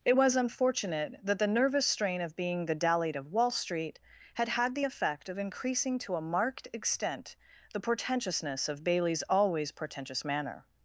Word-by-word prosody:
It 250 - +6
was 265 -1 +6
unfortunate 240 -11 0
that 205 0 +1
the 210 -1 +3
nervous 265 +5 +4
strain 180 -4 +1
of 165 -2 -6
being 175 -1 -2
the 160 -1 0
Dallied 165 -1 +2
of 140 +3 -8
Wall 235 +3 +4
Street 165 -9 -3 0.4
had 235 -1 +1
had 245 +2 +1
the 285 -1 +1
effect 150 - -2
of 185 - -6
increasing 255 +6 -1
to 190 -6 -3
a 160 - -3
marked 180 +11 -1
extent - - -2 0.3
the 210 - -3
portentousness 195 - -1
of 150 +1 -6
Bailey's 175 -2 +2
always 180 -7 +3
portentous 140 -3 -6
manner. 145 0 -3
185 Hz, 170 wpm, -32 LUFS, 160-245 Hz, 0.4 s, It